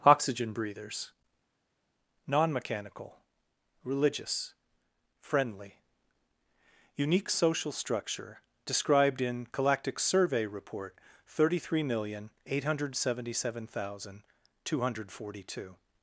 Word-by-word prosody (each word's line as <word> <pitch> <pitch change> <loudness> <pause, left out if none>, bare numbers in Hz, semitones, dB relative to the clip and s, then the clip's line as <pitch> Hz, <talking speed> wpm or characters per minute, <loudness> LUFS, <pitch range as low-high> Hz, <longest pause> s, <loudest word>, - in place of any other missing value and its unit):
Oxygen 135 -5 +7
breathers. 105 -1 -5 1.2
Non 155 +3 +4
mechanical. 110 -5 -6 0.7
Religious. 140 +2 0 0.7
Friendly. 105 -8 -2 1.1
Unique 165 +7 +2
social 165 -3 +3
structure, - - -3 0.3
described 140 -2 +4
in 120 -1 -2
Galactic 135 0 +1
Survey 180 -12 +4
Report 100 -1 -9 0.3
thirty 160 +3 +3
three 160 -2 0
million 105 -5 -3 0.2
eight 140 +1 -2
hundred 145 -3 -1
seventy 120 -2 0
seven 115 -2 -1
thousand 100 -2 -8 0.4
two 150 -5 -1
hundred 110 -6 -3
forty 105 -3 -10
two. 95 - -9
125 Hz, 95 wpm, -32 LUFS, 105-145 Hz, 1.2 s, Oxygen